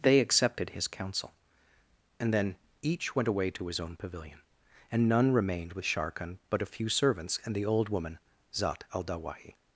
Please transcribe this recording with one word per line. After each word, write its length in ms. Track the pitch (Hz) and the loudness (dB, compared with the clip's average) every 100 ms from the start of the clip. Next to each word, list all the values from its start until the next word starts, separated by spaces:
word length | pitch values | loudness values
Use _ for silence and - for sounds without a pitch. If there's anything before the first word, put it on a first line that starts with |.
They 180 | 135 135 | 8 6
accepted 520 | 117 - 123 - 90 | 6 4 2 0 -6
his 160 | - - | -4 -8
counsel 460 | - 95 98 - _ _ _ _ _ _ _ _ _ | -6 -6 -6 -10 _ _ _ _ _ _ _ _ _
and 100 | 117 | 2
then 240 | 107 98 90 _ _ | 2 2 -4 _ _
each 320 | 147 170 - | -4 -4 -2
went 120 | 139 117 | 0 0
away 220 | 98 95 | 0 -2
to 160 | - | -4
his 140 | 87 85 | -6 -6
own 160 | 85 | -6
pavilion, 420 | 85 92 87 78 - _ _ _ - _ | -8 -10 -10 -12 -18 _ _ _ -20 _
and 180 | 117 117 | 2 4
none 220 | 113 131 | 6 6
remained 420 | 127 95 87 85 | 4 2 -2 -6
with 120 | 90 | -6
Sharrkan 520 | - - 80 - 85 90 _ | -4 -2 -4 -6 -10 -10 _
but 100 | 101 | -4
a 60 | 101 | -4
few 200 | - 110 | -6 -4
servants 520 | - 139 92 85 - | 2 2 0 -4 -6
and 100 | - | -4
the 100 | 101 | -2
old 240 | 104 110 104 | 2 2 2
woman 300 | 101 82 82 _ _ _ | -2 -4 -10 _ _ _
Zat 300 | - 92 - - | -2 -2 -2 -6
al 100 | 92 | -6
Dawahi. 520 | 87 82 80 69 - - _ | -4 -6 -6 -10 -16 -20 _